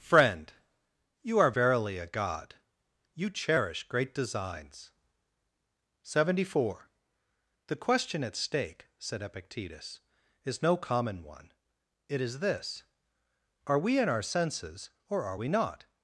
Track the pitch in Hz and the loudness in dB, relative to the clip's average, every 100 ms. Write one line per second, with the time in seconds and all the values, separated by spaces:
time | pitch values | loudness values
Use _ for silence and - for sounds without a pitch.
0 | - 165 127 85 - - _ _ _ _ | 8 8 8 2 -12 -20 _ _ _ _
1 | _ _ 233 220 151 117 123 123 104 92 | _ _ 0 4 4 6 4 4 0 -4
2 | 85 113 98 80 - - _ _ _ _ | -6 -4 -2 -4 -8 -20 _ _ _ _
3 | _ - 202 190 - 156 98 78 - 123 | _ -8 -6 -4 2 2 2 -4 -4 -2
4 | 135 - 123 110 95 82 76 - - _ | -2 -2 -4 -4 -6 -8 -14 -20 -20 _
5 | _ _ _ _ _ _ _ _ _ _ | _ _ _ _ _ _ _ _ _ _
6 | - 151 156 185 185 156 113 90 - _ | 0 2 4 2 2 0 0 -4 -16 _
7 | _ _ _ _ _ _ - 151 - - | _ _ _ _ _ _ -10 -4 0 0
8 | - 165 120 - - 151 90 - - _ | 0 -4 -4 -6 -4 -4 -4 -10 -20 _
9 | - 107 101 95 90 - 92 78 - - | -10 -8 -8 -12 -12 -10 -10 -12 -16 -18
10 | _ _ _ _ 135 123 156 180 - 123 | _ _ _ _ -8 0 2 2 2 0
11 | 120 92 76 69 73 _ _ _ _ _ | 0 -6 -12 -18 -20 _ _ _ _ _
12 | _ 143 123 131 196 131 - - _ _ | _ -4 -4 -2 -2 -2 -6 -12 _ _
13 | _ _ _ _ _ _ - 143 196 269 | _ _ _ _ _ _ 0 2 4 2
14 | 214 113 - 175 165 - 80 78 - _ | 2 0 0 0 0 -2 -10 -12 -18 _
15 | _ 202 104 95 120 208 151 78 - _ | _ -4 -4 -4 0 0 0 -6 -20 _